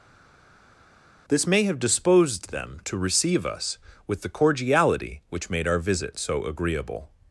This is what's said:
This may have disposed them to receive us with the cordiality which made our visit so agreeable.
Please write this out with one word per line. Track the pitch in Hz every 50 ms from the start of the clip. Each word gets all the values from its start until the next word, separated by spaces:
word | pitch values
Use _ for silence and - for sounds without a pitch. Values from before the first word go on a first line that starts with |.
| _ _ - _ _ _ _ _ _ _ - _ _ _ _ _ - _ - - _ - - - _ -
This | 143 147 -
may | 175 185 208 214
have | 196 170 127
disposed | 120 117 - - - 180 180 180 170 147 113 87 - -
them | 73 69 62 64 67 76 -
to | - 113
receive | 95 92 92 - - - 170 180 139 85
us | 65 55 - - - - - _ - - - _
with | - 101 -
the | - 101
cordiality | - - 151 156 151 127 127 123 135 160 170 127 85 69 62 60 58 - _ _
which | 87 90 - -
made | 90 85 80
our | 85 87 87
visit | 82 104 98 82 - - -
so | - - - 80 71 50
agreeable. | 69 76 - 85 87 80 73 64 - 57 55 - - _ _ _ _